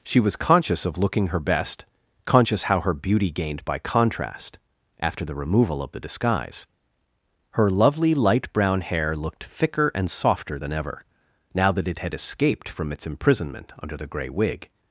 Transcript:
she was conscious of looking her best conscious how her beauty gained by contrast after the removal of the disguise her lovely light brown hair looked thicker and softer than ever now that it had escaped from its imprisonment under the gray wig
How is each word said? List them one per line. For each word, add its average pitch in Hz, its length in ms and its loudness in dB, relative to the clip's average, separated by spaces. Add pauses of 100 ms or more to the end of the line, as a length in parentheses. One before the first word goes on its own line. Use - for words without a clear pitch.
she - 160 2
was 104 160 2
conscious 160 500 2
of 82 120 -2
looking 98 300 0
her 85 120 -2
best 80 460 -2 (400)
conscious 117 380 4
how 95 180 2
her 92 120 0
beauty 92 360 0
gained 76 360 -6
by 71 120 -4
contrast - 800 -2 (420)
after - 240 -4
the 73 120 -8
removal 78 460 0
of 65 100 -8
the - 80 -10
disguise - 680 -4 (840)
her 107 180 4
lovely 143 460 4
light 117 380 2
brown 95 280 2
hair 80 340 -2
looked 78 280 -6
thicker - 500 -2
and 95 160 -2
softer 92 500 0
than 73 160 -6
ever 76 320 -6 (500)
now 95 160 4
that 87 160 -2
it 85 120 -4
had 82 140 -6
escaped - 560 -2
from 76 240 -6
its - 140 -8
imprisonment 76 720 -2
under 76 180 -8
the 76 100 -8
gray 73 220 -8
wig 90 400 -2 (220)